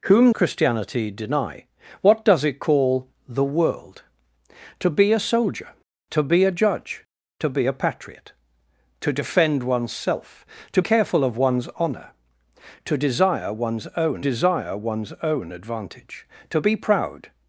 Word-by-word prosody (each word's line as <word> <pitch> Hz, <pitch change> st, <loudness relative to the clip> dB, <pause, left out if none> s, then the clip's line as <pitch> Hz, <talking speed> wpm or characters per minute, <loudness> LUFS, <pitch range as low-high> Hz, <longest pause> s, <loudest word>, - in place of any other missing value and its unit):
Whom, 240 Hz, +5 st, +8 dB
Christianity 120 Hz, -, 0 dB
deny? 115 Hz, +4 st, -4 dB, 0.3 s
what 215 Hz, +3 st, +5 dB
does 185 Hz, -9 st, +6 dB
it 140 Hz, -2 st, -1 dB
call 130 Hz, -3 st, +1 dB, 0.2 s
"the 130 Hz, +2 st, -1 dB
world"? 160 Hz, +4 st, -2 dB, 0.8 s
To 180 Hz, -, +2 dB
be 200 Hz, +7 st, +4 dB
a 225 Hz, -, +3 dB
soldier, 230 Hz, +3 st, -1 dB, 0.4 s
to 150 Hz, -, +2 dB
be 170 Hz, +6 st, +4 dB
a 190 Hz, -, +3 dB
judge, 195 Hz, +2 st, -1 dB, 0.3 s
to -, -, -1 dB
be -, -, -1 dB
a -, -, +1 dB
patriot; -, -, -6 dB, 0.7 s
to -, -, 0 dB
defend 155 Hz, -7 st, +1 dB
one's 125 Hz, -2 st, -1 dB
self; -, -, -5 dB, 0.3 s
to 185 Hz, -, +3 dB
careful 215 Hz, -7 st, +2 dB
of 120 Hz, -3 st, -1 dB
one's 125 Hz, -2 st, +1 dB
honour; 165 Hz, -7 st, -3 dB, 0.7 s
to 150 Hz, -, 0 dB
desire 145 Hz, -, +1 dB
one's 115 Hz, -1 st, -4 dB
own 160 Hz, -4 st, -1 dB
desire 140 Hz, -, 0 dB
one's 110 Hz, -1 st, -5 dB
own 155 Hz, -, -2 dB
advantage; 105 Hz, +1 st, -10 dB, 0.2 s
to 155 Hz, -, +1 dB
be 210 Hz, +7 st, +2 dB
proud 210 Hz, -2 st, -1 dB
145 Hz, 140 wpm, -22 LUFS, 120-185 Hz, 0.8 s, Whom